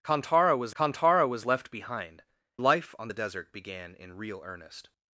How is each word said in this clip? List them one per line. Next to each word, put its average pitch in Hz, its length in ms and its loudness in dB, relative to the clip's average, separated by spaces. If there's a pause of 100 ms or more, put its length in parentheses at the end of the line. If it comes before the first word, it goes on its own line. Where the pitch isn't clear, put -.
Kantara 160 540 4
was 120 180 -6
kantara 156 540 4
was 117 180 -4
left 127 240 0
behind, 98 540 -10 (380)
life 147 360 2
on 113 120 -10
the 110 60 -8
Desert 98 380 -6
began 92 440 -12
in 90 220 -18
real 101 280 -10
earnest. 87 440 -16 (240)